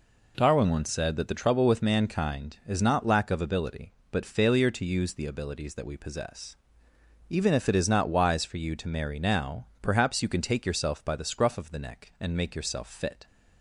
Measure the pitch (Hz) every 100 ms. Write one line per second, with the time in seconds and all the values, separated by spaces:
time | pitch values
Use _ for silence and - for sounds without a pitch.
0 | _ _ _ - 127 151 98 80 76 -
1 | 82 80 82 - 123 123 127 113 107 107
2 | 107 - 76 69 73 - - 95 107 139
3 | 113 107 104 85 82 92 76 - - _
4 | _ - - - 110 127 127 117 90 90
5 | 90 - 73 71 71 71 73 - 71 71
6 | 76 73 - - - - _ _ _ _
7 | _ _ - 185 202 139 - 95 87 107
8 | 80 87 90 82 - 87 82 78 87 82
9 | 76 73 92 98 67 90 - _ - 104
10 | 127 - 117 87 - 123 92 85 78 76
11 | - 78 78 - 120 - 80 78 65 60
12 | - _ 90 85 87 80 - - - -
13 | - - - _ _ _